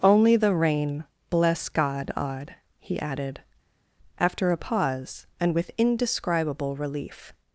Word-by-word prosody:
Only 215 +4 +8
the 210 -4 +4
rain, 150 -2 0 0.2
bless 170 -1 +2
God!" 140 -3 -1
odd 135 0 -5 0.2
he - - -5
added, 135 -2 -5 0.8
after 180 +1 +2
a 175 - +2
pause, 135 - -3
and 175 -1 +1
with 170 +1 -1
indescribable 170 - +1
relief. 145 0 -7
160 Hz, 120 wpm, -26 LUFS, 140-180 Hz, 0.8 s, Only